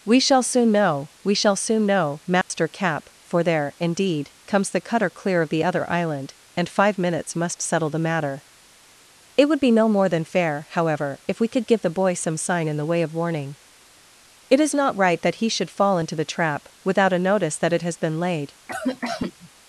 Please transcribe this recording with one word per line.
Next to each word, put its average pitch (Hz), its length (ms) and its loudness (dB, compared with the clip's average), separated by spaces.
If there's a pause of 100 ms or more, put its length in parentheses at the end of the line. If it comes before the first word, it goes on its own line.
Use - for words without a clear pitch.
"We 240 160 6
shall 262 220 4
soon 240 300 2
know, 170 400 2 (120)
we 202 120 2
shall 202 200 2
soon 220 300 0
know, 170 400 0
Master 180 420 0
Cap; 156 440 -4 (100)
for 170 220 -2
there, 156 360 0
indeed, 170 520 -2 (160)
comes 196 240 0
the 180 100 -2
cutter 220 300 -2
clear 180 320 0
of 147 60 -2
the 156 140 0
other 180 240 -2
island, 160 460 -4 (240)
and 175 100 -2
five 202 300 2
minutes 175 380 -4
must 170 260 -4
settle 160 300 -2
the 165 80 -4
matter. 160 440 -4 (920)
It 285 100 6
would 302 120 2
be 262 100 4
no 220 180 6
more 196 220 4
than 160 160 0
fair, 156 460 -2
however, 151 560 -2
if 190 120 -4
we 226 80 0
could 233 200 -2
give 220 140 2
the 175 100 0
boy 190 240 0
some 165 220 -4
sign 170 300 -2
in 151 100 -2
the 147 80 -2
way 170 180 0
of 156 100 -6
warning. 160 440 -6 (920)
It 269 100 6
is 302 140 2
not 277 240 0
right 180 240 2
that 175 140 0
he 226 140 -2
should 196 200 -4
fall 196 300 2
into 160 180 -4
the 156 80 -2
trap 156 460 -4 (120)
without 190 300 2
a 180 60 0
notice 185 400 0
that 170 160 0
it 165 80 0
has 170 160 -6
been 160 200 -2
laid." 165 360 -4 (1160)